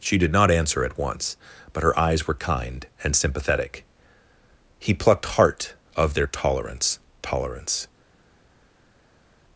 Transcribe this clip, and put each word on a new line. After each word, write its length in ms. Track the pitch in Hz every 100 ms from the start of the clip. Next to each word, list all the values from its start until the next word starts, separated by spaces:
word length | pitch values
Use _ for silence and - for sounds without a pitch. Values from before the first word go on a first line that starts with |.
She 160 | - 98
did 140 | 87
not 180 | 95 101
answer 340 | 85 78 69
at 140 | 64 69
once; 400 | 67 - - - - - -
but 100 | -
her 140 | 80 -
eyes 280 | 82 80
were 80 | 78
kind 540 | 76 - 69 60 64 - _
and 120 | 78
sympathetic. 720 | 69 76 69 65 69 62 - - _ _ _ _ _ _ _ _ _
He 160 | -
plucked 300 | 92 - 104
heart 500 | - - 85 - - - _
of 200 | - 78
their 100 | 73
tolerance 720 | 69 - 73 65 55 58 - - _ _
tolerance. 680 | - 65 65 62 - - - _ _ _ _ _ _ _ _ _ _ _ _ _ _ _ _